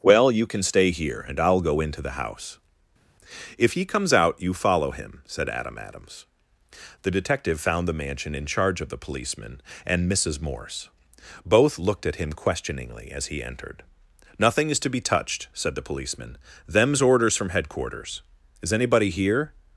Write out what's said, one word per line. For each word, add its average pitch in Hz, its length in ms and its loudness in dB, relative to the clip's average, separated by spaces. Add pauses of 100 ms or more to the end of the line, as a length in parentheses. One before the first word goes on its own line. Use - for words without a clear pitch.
"Well, 113 300 8
you 113 160 2
can 101 160 -4
stay 95 280 4
here 76 300 -4
and 71 180 -6
I'll 90 220 4
go 78 180 0
into 76 220 -4
the 67 160 -8
house. 55 400 -10 (1000)
If 120 160 4
he 185 120 -2
comes 190 280 0
out 85 280 4
you 90 120 -2
follow 85 380 2
him," 52 340 -14
said - 240 -6
Adam 58 280 -8
Adams. - 480 -18 (800)
The 95 80 0
detective 92 480 -2
found 87 280 -2
the 85 60 -2
mansion 73 400 -8
in 71 120 -8
charge 95 360 -2
of 71 80 -8
the - 80 -10
policeman 58 640 -10 (240)
and 87 240 0
Missus 82 300 0
Morse. 71 500 -10 (560)
Both 117 340 6
looked 95 260 -2
at 80 100 -2
him 78 180 -4
questioningly 64 760 -6
as 67 160 -8
he 71 160 -8
entered. - 400 -14 (560)
"Nothing 117 300 4
is 143 120 0
to 139 80 -2
be 123 120 -2
touched," - 520 -2
said - 220 -4
the - 60 -6
policeman. 67 560 -10 (300)
"Them's 135 340 2
orders 127 360 4
from 98 120 -4
headquarters." 69 720 -6 (400)
"Is 92 120 -2
anybody 117 360 4
here?" 101 440 0 (240)